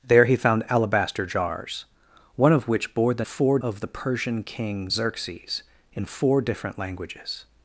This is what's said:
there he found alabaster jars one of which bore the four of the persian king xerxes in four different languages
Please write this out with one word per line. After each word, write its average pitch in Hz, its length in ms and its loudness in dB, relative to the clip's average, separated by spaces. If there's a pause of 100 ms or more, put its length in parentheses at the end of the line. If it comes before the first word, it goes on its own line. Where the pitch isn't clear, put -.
there 120 220 8
he 127 100 4
found 113 340 2
alabaster 104 560 0
jars 90 600 -4 (500)
one 143 180 6
of 139 140 2
which 113 260 0
bore 120 200 2
the 117 120 -4
four 135 400 0
of 107 180 -6
the 131 80 -8
persian 120 540 -4
king 101 480 -6
xerxes 110 720 -6 (300)
in 101 120 -6
four 135 360 2
different 104 380 -6
languages 92 680 -10 (200)